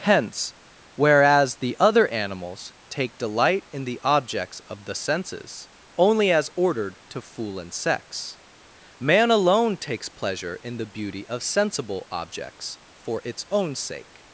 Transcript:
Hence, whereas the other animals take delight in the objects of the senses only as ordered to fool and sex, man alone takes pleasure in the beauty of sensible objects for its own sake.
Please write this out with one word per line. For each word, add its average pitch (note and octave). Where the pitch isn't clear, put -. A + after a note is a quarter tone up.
Hence, D#3
whereas C#3+
the B2
other G#3+
animals F#2+
take C3
delight B2+
in C3+
the B2
objects B2+
of G#2
the G2+
senses -
only G#3
as D3+
ordered A#2+
to C3
fool G2+
and F2
sex, -
man F#3+
alone G#3+
takes -
pleasure F#2
in A#2+
the A2+
beauty G#2
of A#2+
sensible B2
objects -
for A2+
its -
own F#3
sake. -